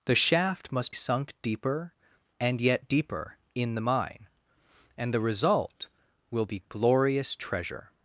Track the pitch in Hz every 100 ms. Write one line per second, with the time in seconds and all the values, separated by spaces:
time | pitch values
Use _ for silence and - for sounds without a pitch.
0 | - 120 - 165 190 185 - 127 - -
1 | - 123 143 - 120 110 131 147 170 _
2 | _ _ _ _ 123 123 120 123 - 139
3 | - 80 - - _ 123 120 113 117 131
4 | 90 - 104 _ _ _ _ _ _ -
5 | 120 117 113 104 156 190 90 _ - _
6 | _ _ _ 117 104 95 _ 104 117 131
7 | 139 135 127 - - 92 87 60 - _